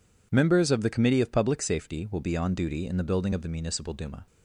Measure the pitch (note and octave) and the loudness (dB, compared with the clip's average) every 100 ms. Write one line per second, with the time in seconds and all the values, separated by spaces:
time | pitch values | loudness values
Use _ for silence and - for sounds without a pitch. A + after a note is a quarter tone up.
0 | _ _ _ B2+ D#3+ F3+ D#3 B2 A2 - | _ _ _ 2 4 4 4 2 2 2
1 | A#2+ C3 A#2 A#2+ A2 D3 - D#2+ - D#2 | 4 4 2 2 2 0 -2 -2 -2 -8
2 | G#2 F#2+ E2 E2+ F2 F#2 E2+ D2+ F2+ F#2 | -4 -4 -2 0 0 0 -2 -4 -2 -2
3 | E2+ F#2 F#2+ F#2+ E2 E2 E2 - D#2 D2 | 0 0 0 -2 -4 -6 -6 -6 -8 -8
4 | D2+ - - _ | -8 -10 -16 _